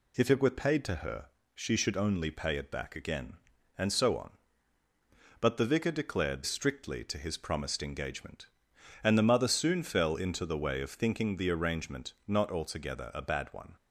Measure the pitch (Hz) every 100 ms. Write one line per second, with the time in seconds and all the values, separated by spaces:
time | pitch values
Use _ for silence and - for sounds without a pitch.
0 | _ - 123 135 135 - 139 151 - 82
1 | 71 55 - _ _ - - 110 - 98
2 | 104 95 80 - 82 71 67 62 - 78
3 | 80 76 62 - _ _ _ - 101 -
4 | 127 64 50 _ _ _ _ _ _ _
5 | _ _ - _ 113 - 117 160 175 151
6 | - 98 73 67 67 - 143 139 - 64
7 | - 80 80 - - 78 71 - 76 71
8 | 69 65 - - - _ _ _ - -
9 | 110 110 110 123 123 - 156 180 156 98
10 | 80 80 92 87 87 78 73 67 67 -
11 | 113 107 110 92 92 85 85 82 - 67
12 | - _ - 104 104 87 78 80 69 64
13 | 60 78 78 76 - 50 - - _